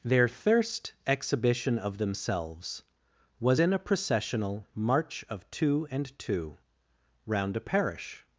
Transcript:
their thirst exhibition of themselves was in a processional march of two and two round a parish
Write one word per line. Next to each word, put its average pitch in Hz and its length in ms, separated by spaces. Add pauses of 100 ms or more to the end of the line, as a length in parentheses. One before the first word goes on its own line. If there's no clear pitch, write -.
their 123 240
thirst - 640 (120)
exhibition 123 720
of 98 220
themselves 87 840 (560)
was 127 220
in 180 140
a 190 60
processional 107 960
march 120 560
of 101 220
two 147 400
and 135 260
two 82 400 (680)
round 98 300
a 113 40
parish - 680 (120)